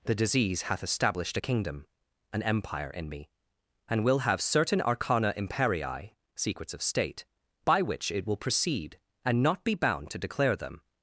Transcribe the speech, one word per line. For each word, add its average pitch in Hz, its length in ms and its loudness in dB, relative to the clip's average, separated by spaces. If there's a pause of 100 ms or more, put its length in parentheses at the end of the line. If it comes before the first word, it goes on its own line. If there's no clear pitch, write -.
The 117 100 2
disease 104 480 2
hath - 200 -4
established 90 540 0
a 110 40 0
kingdom, 92 460 -2 (460)
an 107 120 -2
empire 87 460 -2
in 80 200 -8
me, 73 200 -10 (600)
and 110 160 2
will 135 140 4
have 113 220 2
certain 160 400 2
arcana 113 540 2
imperii, 90 760 -2 (220)
secrets - 380 -4
of - 80 -10
state, - 440 -2 (400)
by 170 160 4
which 110 300 -2
it 90 140 -2
will 104 120 0
proceed 101 600 -2 (280)
and 123 180 4
not 165 200 2
be 220 120 2
bound 87 360 -2
to - 60 -8
declare 120 380 0
them. 69 260 -10 (220)